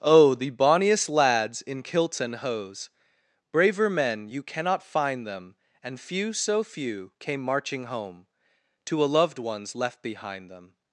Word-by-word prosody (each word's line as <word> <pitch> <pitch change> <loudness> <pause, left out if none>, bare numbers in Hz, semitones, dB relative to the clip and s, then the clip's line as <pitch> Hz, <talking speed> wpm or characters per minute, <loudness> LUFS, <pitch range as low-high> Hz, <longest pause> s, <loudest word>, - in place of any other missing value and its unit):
Oh, 150 -3 +9
the 130 +2 -4
bonniest 165 - +4
lads 120 -7 +3
in 135 -1 -9
kilts 165 +1 -1
and 120 -2 -4
hose 110 -6 -7 0.6
Braver 200 +6 +4
men, 115 - -1
you 140 +6 -9
cannot 180 +7 -2
find 135 -6 -2
them 95 -1 -12 0.3
And 125 0 -10
few, 195 - -4
so 215 0 +1
few, 115 - -8
came 140 -2 -5
marching 130 0 -3
home 100 -7 -10 0.6
To 155 -2 0
a - - +4
loved 155 0 +2
ones 105 -4 -7
left 125 0 -4
behind 100 -4 -10
them. 90 -1 -22
130 Hz, 155 wpm, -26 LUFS, 110-160 Hz, 0.6 s, Oh